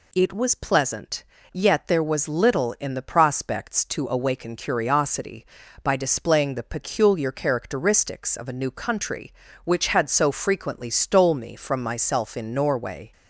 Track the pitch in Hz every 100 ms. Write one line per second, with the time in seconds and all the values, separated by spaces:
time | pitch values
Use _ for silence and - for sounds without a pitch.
0 | _ 185 180 196 247 - - 175 131 107
1 | - - _ _ _ 180 196 156 - 165
2 | 156 151 - 156 226 202 120 - 139 131
3 | - 170 156 - - 104 - - - -
4 | 139 127 131 131 117 113 - 120 117 143
5 | 143 - 98 107 _ - - - 143 135
6 | 131 - 170 156 143 123 - 151 - -
7 | 208 185 135 - 160 123 - 135 170 208
8 | - - - - 123 127 131 - - 226
9 | - - - _ - - - 175 - 190
10 | 147 - 151 - - 190 - - 120 -
11 | - 196 180 147 107 107 - 131 117 117
12 | - 131 107 123 110 127 147 131 110 78
13 | 104 _